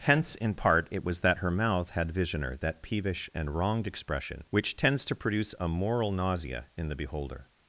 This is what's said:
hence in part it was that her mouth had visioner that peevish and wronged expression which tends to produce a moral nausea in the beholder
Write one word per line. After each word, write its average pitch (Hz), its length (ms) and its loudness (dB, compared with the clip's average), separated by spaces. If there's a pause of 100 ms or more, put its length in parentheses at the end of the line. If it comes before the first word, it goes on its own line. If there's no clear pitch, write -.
hence 151 280 4
in 110 220 0
part 82 340 4
it 98 160 -4
was 87 140 0
that 90 180 6
her 92 140 0
mouth 92 400 2
had 82 200 -2
visioner 80 500 -2
that 80 220 -2
peevish 98 520 -4
and 76 200 -4
wronged 101 320 0
expression - 640 -6
which - 280 0
tends 139 260 2
to - 120 -4
produce 107 440 -2
a 87 80 0
moral 104 420 0
nausea 90 580 -2 (100)
in 80 100 -2
the 73 80 -4
beholder 71 540 -8 (180)